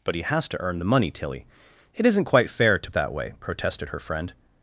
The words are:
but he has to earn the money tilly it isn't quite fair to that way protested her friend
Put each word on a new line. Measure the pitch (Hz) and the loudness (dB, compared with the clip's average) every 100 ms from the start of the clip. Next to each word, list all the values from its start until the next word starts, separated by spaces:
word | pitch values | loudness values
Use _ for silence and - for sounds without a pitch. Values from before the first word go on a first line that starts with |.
but | - | -2
he | 85 | -4
has | 80 156 - | -2 -2 -2
to | - | -4
earn | 90 87 | -4 -2
the | |
money | 90 131 85 | 2 2 2
tilly | - 73 65 - _ - _ _ | -4 -8 -8 -14 _ -20 _ _
it | - | 0
isn't | 233 202 | 2 2
quite | 165 131 - | 4 4 4
fair | - 117 92 | 4 4 4
to | - | 0
that | - 71 | -2 -2
way | 71 60 - | -4 -8 -8
protested | - - 90 - 82 | -8 -4 -4 -4 -8
her | 73 | -8
friend | - 80 90 - _ _ | -6 -6 -6 -10 _ _